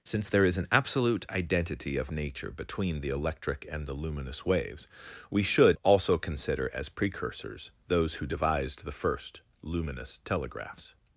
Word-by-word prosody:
Since 105 Hz, -2 st, 0 dB
there 100 Hz, 0 st, +6 dB
is 90 Hz, 0 st, +3 dB
an 90 Hz, -, -2 dB
absolute 125 Hz, -3 st, +3 dB
identity 85 Hz, -6 st, -1 dB
of 65 Hz, +1 st, -3 dB
nature 75 Hz, -3 st, -5 dB
between 85 Hz, -7 st, -4 dB
the 70 Hz, -, -4 dB
electric 80 Hz, +4 st, -4 dB
and 75 Hz, -1 st, -6 dB
the 70 Hz, -, -7 dB
luminous 75 Hz, -1 st, -6 dB
waves, -, -, -1 dB, 0.4 s
we 100 Hz, 0 st, +2 dB
should, 95 Hz, -, +7 dB
also 100 Hz, 0 st, +6 dB
consider -, -, -1 dB
as -, -, -2 dB
precursors 100 Hz, -1 st, -5 dB, 0.2 s
those 85 Hz, -3 st, +2 dB
who -, -, -5 dB
devised 80 Hz, -4 st, -1 dB
the -, -, -7 dB
first -, -, -3 dB, 0.2 s
luminous 80 Hz, -5 st, -5 dB
telegraphs. -, -, -6 dB
80 Hz, 150 wpm, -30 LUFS, 75-95 Hz, 0.4 s, should